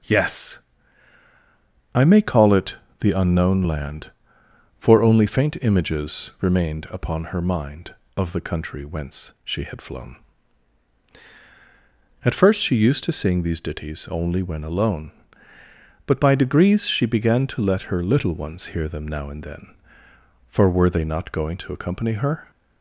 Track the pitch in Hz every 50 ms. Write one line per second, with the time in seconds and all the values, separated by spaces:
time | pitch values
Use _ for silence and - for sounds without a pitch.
0 | _ - 107 101 90 87 - - - - - - _ _ _ _ _ _ _ _
1 | _ _ _ _ _ _ _ _ _ _ _ _ _ _ _ _ _ _ _ 123
2 | 135 156 202 214 208 - - 120 107 104 101 95 - - - - _ _ _ _
3 | - 104 82 95 92 87 87 90 90 92 95 95 92 85 78 73 73 73 76 76
4 | - - _ _ _ _ _ _ _ _ _ _ _ _ _ _ - - 113 104
5 | 113 113 113 110 107 101 - 131 139 151 - - - 113 101 92 80 - 80 76
6 | 76 76 - - - - _ _ - 92 90 92 85 80 78 78 78 - - -
7 | - - 82 80 82 - - 87 87 90 90 82 73 71 73 78 85 - - _
8 | _ _ _ - 95 85 85 85 - - 87 82 78 - - 71 71 78 90 80
9 | 71 65 - - - - _ _ _ - - - 69 - - - - - 67 64
10 | 60 62 62 - _ _ _ _ _ _ _ _ _ _ _ _ _ _ _ _
11 | _ _ - - - - - - - - - _ _ _ _ _ _ _ _ _
12 | _ _ _ _ - 123 - - 180 202 220 - - - 131 110 107 117 147 -
13 | - - 156 - - 98 90 90 82 85 82 - - 80 78 - - 76 78 -
14 | - - 82 82 85 87 87 92 92 87 82 78 76 78 85 92 110 113 92 78
15 | 78 73 _ _ _ _ _ _ - - - - - - - _ - _ _ _
16 | _ - 139 - 151 139 139 131 135 131 147 147 185 202 208 208 - - - -
17 | 123 113 117 110 110 113 113 123 135 127 - - 107 95 95 90 - - 95 90
18 | 87 92 123 143 - 95 82 80 76 78 80 85 - - - 85 80 78 80 78
19 | 76 76 76 73 71 71 71 76 73 76 73 - - - _ _ _ _ - -
20 | - _ _ _ _ _ _ _ _ _ - - 104 92 90 90 90 90 85 85
21 | 80 78 78 80 82 - - 82 78 78 85 - - - 80 - - 92 92 95
22 | 113 113 110 101 123 139 160 - - _ _ _ _ _ _ _